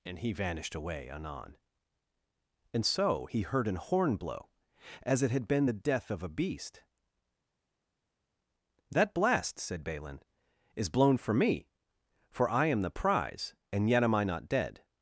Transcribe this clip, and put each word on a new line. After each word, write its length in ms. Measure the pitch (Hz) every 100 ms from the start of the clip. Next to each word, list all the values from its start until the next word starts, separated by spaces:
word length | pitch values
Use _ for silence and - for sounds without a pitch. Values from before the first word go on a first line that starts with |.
And 160 | 90 90
he 140 | 117
vanished 420 | 101 95 80 -
away 340 | 82 80 78 64
anon; 480 | 73 78 69 50 - _ _ _ _ _ _ _ _ _ _ _
and 120 | 120
so 420 | 110 - 196 80
he 160 | 64 113
heard 260 | 92 131 110
an 80 |
horn 420 | 92 - 185 175 101
blow 320 | 82 - - _ _ _ - -
as 200 | - 131
it 80 | 127
had 160 | 131 117
been 200 | 143
the 80 | 139
death 380 | 107 147 131 -
of 120 | 95
a 60 | 87
beast. 560 | 78 185 71 - - _ _ _ _ _ _ _ _ _ _ _ _ _ _ _ _ _ _ _ _ _
That 240 | 156 208
blast, 440 | - 214 233 - -
said 260 | - 85
Balin, 360 | 78 76 76 - _ _ _ _ _ -
is 140 | 90
blown 280 | 120 139 131
for 160 | -
me, 340 | 110 220 - - _ _ _ _ _ _
for 200 | - 123
I 160 | 120 156
am 160 | 117
the 80 | 90
prize 640 | - 190 180 65 - - _ _
and 180 | 101 107
yet 140 | 123
am 100 | 117
I 100 | 107
not 240 | 101 85 -
dead. 340 | 135 82 - _ _